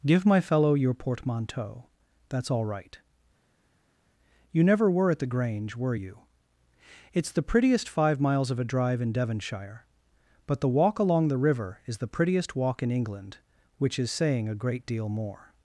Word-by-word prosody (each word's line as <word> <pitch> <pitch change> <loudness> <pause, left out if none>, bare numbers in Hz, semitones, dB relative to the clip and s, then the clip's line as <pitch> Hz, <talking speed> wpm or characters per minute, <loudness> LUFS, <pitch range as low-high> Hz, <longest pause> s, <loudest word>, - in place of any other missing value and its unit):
"Give 170 +7 +4
my 195 -3 +7
fellow 155 -3 +4
your 130 -3 +2
portmanteau. 120 -2 -6 0.4
That's 125 -2 -4
all 120 -4 0
right. 100 -3 -9 1.5
You 165 - +4
never 210 +3 +6
were 185 0 +3
at 160 - 0
the 135 - -3
Grange, 115 -3 -4
were 125 0 -2
you? 95 -4 -8 0.9
It's 170 -4 -1
the 170 - 0
prettiest 240 - +3
five 155 -2 +2
miles 140 -2 +1
of 125 - -3
a 125 - -1
drive 125 0 0
in 115 -2 -2
Devonshire; 110 -3 -5 0.6
but 145 - -2
the 140 - +2
walk 165 - +3
along 170 -6 +3
the 135 - 0
river 120 -8 0
is 115 -4 -8
the 125 - -5
prettiest 175 - 0
walk 130 +1 -1
in 120 - 0
England, 105 -6 -5 0.4
which 135 -1 -1
is 120 -3 -1
saying 130 -9 0
a 110 - -5
great 125 +3 -5
deal 110 -3 -4
more." 105 -2 -8
125 Hz, 175 wpm, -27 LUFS, 115-155 Hz, 1.5 s, my